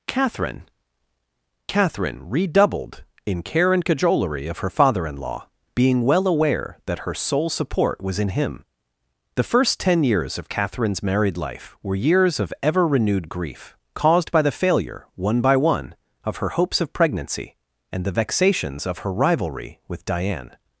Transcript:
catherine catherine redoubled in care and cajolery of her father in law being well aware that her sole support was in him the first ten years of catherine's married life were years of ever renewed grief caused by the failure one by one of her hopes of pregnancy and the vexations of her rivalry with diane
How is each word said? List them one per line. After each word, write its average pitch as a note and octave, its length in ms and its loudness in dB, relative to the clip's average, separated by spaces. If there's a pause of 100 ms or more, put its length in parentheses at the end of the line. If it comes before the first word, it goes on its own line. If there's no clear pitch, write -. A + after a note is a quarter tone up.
catherine G2 600 -4 (1000)
catherine E2+ 640 -2
redoubled F#2 760 0 (200)
in F2+ 160 0
care F3 300 0
and F#3 140 2
cajolery C3 600 2
of E2 120 -6
her F#2+ 100 -2
father G#2+ 380 2
in C#2+ 80 -6
law B1+ 320 -8 (260)
being B2+ 280 4
well E3 260 2
aware D3 580 0
that F2 140 -4
her E2+ 140 -6
sole D3+ 360 -2
support - 540 -2
was F#2+ 160 -2
in G2+ 100 0
him F#2 360 -4 (680)
the A#3+ 80 2
first - 360 2
ten F3 240 2
years G2+ 340 0
of - 120 -10
catherine's G2+ 520 -2
married G2 360 2
life C#2+ 440 -8
were G2 140 -2
years E3 460 2
of F#2 200 -2
ever E3+ 240 2
renewed G#2 440 2
grief - 480 -8 (160)
caused E3 380 2
by E3 100 4
the D3 100 2
failure F#2+ 540 0 (100)
one G#2+ 240 0
by C3 160 4
one C3+ 400 0 (300)
of G#2 120 -4
her F#2+ 120 -2
hopes - 320 0
of D#3 100 -4
pregnancy F2 640 -2 (340)
and F#2 140 -4
the F#2+ 80 0
vexations G#2+ 760 0
of F2+ 140 -4
her G2 140 -4
rivalry F2+ 760 -2
with F2 160 -8
diane F2 540 -4 (240)